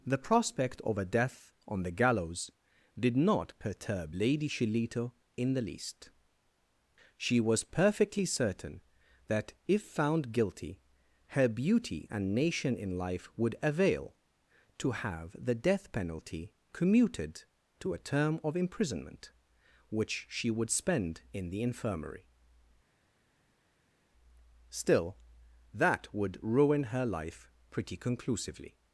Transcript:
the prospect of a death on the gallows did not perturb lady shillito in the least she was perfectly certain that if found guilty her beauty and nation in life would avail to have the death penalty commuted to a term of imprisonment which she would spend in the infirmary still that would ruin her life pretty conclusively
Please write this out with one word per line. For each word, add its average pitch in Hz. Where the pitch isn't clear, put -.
the 131
prospect -
of 107
a 98
death 117
on 98
the 90
gallows 90
did 120
not 139
perturb 90
lady 139
shillito 117
in 127
the 131
least -
she 120
was 110
perfectly 202
certain 92
that 107
if 208
found 151
guilty 98
her 131
beauty 120
and 98
nation 143
in 95
life 90
would 113
avail 151
to 131
have 90
the 120
death 185
penalty 82
commuted 185
to 185
a -
term 151
of 156
imprisonment 139
which -
she -
would 113
spend 98
in 92
the 101
infirmary 98
still 95
that 139
would 101
ruin 143
her 127
life 82
pretty -
conclusively -